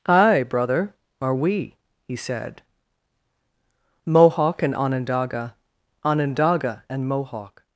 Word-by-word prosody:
"Aye, 190 -2 +6
brother 125 +10 -1 0.3
are 130 0 0
we," 180 +8 -2 0.3
he - - -7
said, - - -8 1.4
"Mohawk 165 0 +5
and 140 -3 0
Onondaga, 130 -3 -3 0.5
Onondaga 150 -4 0
and 130 0 -5
Mohawk. 130 -7 -7
135 Hz, 95 wpm, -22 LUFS, 130-165 Hz, 1.4 s, Aye